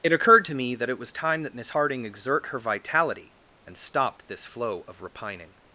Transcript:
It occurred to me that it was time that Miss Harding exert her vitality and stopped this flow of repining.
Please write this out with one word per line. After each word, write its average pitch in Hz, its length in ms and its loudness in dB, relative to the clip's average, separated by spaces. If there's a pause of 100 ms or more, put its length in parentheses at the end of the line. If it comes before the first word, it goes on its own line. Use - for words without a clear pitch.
It 165 80 4
occurred 226 340 8
to 160 100 -4
me 123 200 -2
that 120 140 -2
it 127 80 -2
was - 140 -12
time 160 320 -2
that 135 120 -8
Miss 120 160 -10
Harding 139 380 0
exert 107 420 -2
her 131 120 -8
vitality 113 760 -2 (280)
and 90 120 -16
stopped - 500 -2
this - 180 -12
flow 110 420 -6
of 87 140 -18
repining. 90 560 -12 (200)